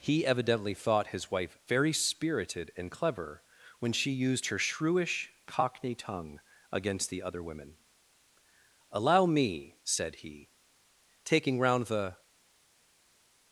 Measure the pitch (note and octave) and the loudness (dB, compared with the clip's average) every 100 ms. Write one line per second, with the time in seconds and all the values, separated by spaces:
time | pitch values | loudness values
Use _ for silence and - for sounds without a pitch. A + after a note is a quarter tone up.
0 | - D#3 C3+ B2 A#2 A#2 G#2 F#2+ - G#2+ | 2 2 4 2 2 2 0 -2 2 2
1 | G2+ F#2+ - F#2+ F2 - - B2 D#3 D3+ | 2 -6 -2 -2 -2 -8 0 2 4 2
2 | - - D#3 C#3 F2+ F2+ E2 - F2+ - | -2 -2 -2 -2 -2 -6 -8 -8 -8 -2
3 | E3+ A2 D#2 D2+ _ _ - - A#2+ A2+ | -2 -2 -10 -12 _ _ -20 -4 -2 0
4 | C#3+ C3 B2+ B2+ - G2 - - D#3+ F3+ | -2 0 0 0 -2 -2 -2 -2 0 0
5 | E3+ - - _ - - B2+ - B2+ A#2 | 0 -4 -8 _ -6 0 0 -2 -8 -6
6 | - F#2+ D#2+ D2+ _ - _ G2 G2 G2 | -6 -6 -8 -14 _ -20 _ -2 -2 -2
7 | - F#2 F#2 F2 E2 D2+ C#2+ D#2 _ _ | -4 -6 -6 -8 -8 -10 -14 -20 _ _
8 | _ _ _ _ _ _ _ _ _ G#2+ | _ _ _ _ _ _ _ _ _ 0
9 | B2 F3+ F3+ D3+ B2 D#2+ C#2+ - - - | 4 6 6 4 2 0 -10 -12 -4 -2
10 | E2 D#2 D#2+ D2 D2 _ _ _ _ _ | -4 -8 -16 -16 -20 _ _ _ _ _
11 | _ _ - D#3+ D3 B2+ B2+ B2 A2 A2 | _ _ 0 2 2 2 4 4 2 -2
12 | F#2+ F2+ _ _ _ _ _ _ _ _ | -2 -8 _ _ _ _ _ _ _ _
13 | _ _ _ _ _ | _ _ _ _ _